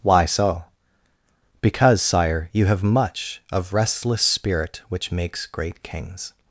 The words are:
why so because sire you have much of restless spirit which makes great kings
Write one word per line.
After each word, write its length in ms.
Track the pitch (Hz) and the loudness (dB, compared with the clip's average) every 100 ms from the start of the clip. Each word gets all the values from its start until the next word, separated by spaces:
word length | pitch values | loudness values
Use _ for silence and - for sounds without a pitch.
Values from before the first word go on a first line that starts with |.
why 240 | 104 92 | 6 4
so 400 | 82 - 101 85 - _ _ _ _ _ _ _ _ _ | 4 2 0 0 -8 _ _ _ _ _ _ _ _ _
because 400 | 110 - 131 104 | -2 4 4 6
sire 480 | - 90 82 80 82 | 2 2 2 -2 -2
you 140 | 110 | 2
have 160 | 98 98 | 2 2
much 580 | 101 120 120 - - - _ | 2 2 0 -6 -12 -14 _
of 220 | 95 90 | -6 -2
restless 480 | 101 110 - 120 113 | 0 0 -2 -4 0
spirit 600 | - - 104 87 78 - _ | 0 0 0 -2 -2 -10 _
which 220 | 90 - | -8 -4
makes 340 | 87 87 - | -4 -4 -6
great 380 | - - 82 - | -10 -6 -8 -8
kings 500 | - 80 85 95 - _ _ | -12 -10 -10 -12 -14 _ _